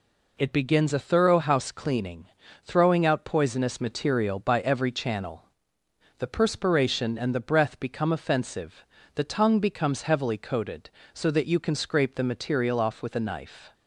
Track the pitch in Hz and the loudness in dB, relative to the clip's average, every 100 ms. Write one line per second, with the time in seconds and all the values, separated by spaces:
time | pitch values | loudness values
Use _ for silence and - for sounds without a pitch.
0 | _ _ _ _ 139 151 131 156 151 143 | _ _ _ _ -2 -2 2 2 2 0
1 | - 175 180 175 151 135 - - 156 123 | 2 4 6 4 4 0 0 -8 -2 -2
2 | 92 85 87 _ - - - 175 180 175 | -4 -12 -20 _ -20 -20 -2 4 4 4
3 | 160 151 - 160 139 127 127 - 120 - | 4 2 0 0 2 0 -2 -2 -6 -2
4 | 147 123 104 98 127 120 131 127 127 123 | 0 2 0 -2 0 0 0 0 -2 -4
5 | 131 107 92 80 _ _ _ _ _ _ | -6 -6 -6 -12 _ _ _ _ _ _
6 | _ _ - - 220 - 190 160 127 - | _ _ -8 0 0 0 0 2 2 0
7 | 117 113 123 123 - 156 147 - 135 - | -4 -2 -2 -2 0 2 2 -2 -10 -4
8 | 156 160 - 135 117 101 82 - _ _ | -2 -2 0 -2 -2 -8 -12 -16 _ _
9 | - - 143 - 220 220 202 - 151 135 | -10 -6 -6 0 2 4 0 -2 -2 -2
10 | - 156 131 110 - 123 101 82 - _ | 0 0 0 -4 -2 -4 -4 -10 -16 _
11 | - - 165 151 139 170 - 151 - 156 | -20 -4 0 0 0 -2 0 -4 0 0
12 | 135 - 127 117 - 143 120 120 113 - | 0 0 -4 -4 -2 0 2 0 -2 -2
13 | 117 113 107 82 67 - - _ | -6 -4 -4 -6 -12 -20 -20 _